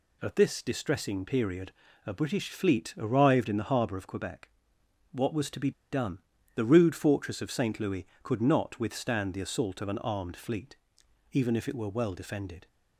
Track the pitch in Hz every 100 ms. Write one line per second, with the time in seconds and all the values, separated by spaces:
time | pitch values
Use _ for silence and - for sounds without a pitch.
0 | _ _ 113 - 202 - - 113 - 139
1 | - 98 95 131 104 92 95 _ _ _
2 | - 98 151 196 - - 190 123 - -
3 | 107 131 143 127 113 104 98 131 113 95
4 | - 104 98 78 - _ _ _ _ _
5 | _ - 135 156 139 139 135 - _ 139
6 | 113 85 _ _ _ - 113 165 170 -
7 | 156 139 - 107 101 - 113 107 104 95
8 | - _ - 113 120 147 - - 110 -
9 | - 113 98 92 95 - 107 90 101 101
10 | - 101 90 85 - 110 - - _ _
11 | _ _ _ 143 123 120 - 127 104 107
12 | 110 87 90 104 98 82 - _ _